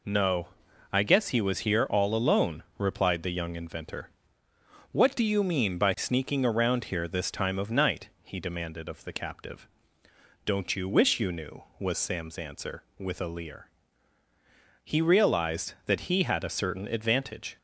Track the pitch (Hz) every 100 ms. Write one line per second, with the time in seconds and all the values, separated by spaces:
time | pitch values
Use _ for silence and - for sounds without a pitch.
0 | 101 104 95 90 85 - _ - - 98
1 | 104 190 - 120 98 95 110 107 135 104
2 | 101 113 123 208 107 76 - - 98 -
3 | 92 87 90 87 85 85 85 82 80 69
4 | - _ _ _ _ _ _ - - 131
5 | 262 - 220 208 190 160 104 90 101 92
6 | - 123 131 143 127 110 117 123 - 87
7 | 85 92 - - 95 95 104 120 147 80
8 | - _ - 95 87 87 82 80 80 80
9 | - - 82 - - - - _ _ _
10 | _ _ - _ - 98 92 101 92 113
11 | 135 - 98 85 76 - - - 95 87
12 | - 90 80 - 76 73 - 76 _ -
13 | 95 90 87 85 80 67 - _ _ _
14 | _ _ _ _ _ _ _ _ - 156
15 | 160 190 190 92 82 80 - - - 98
16 | - 185 131 82 85 - 95 95 107 113
17 | 113 123 - 110 - -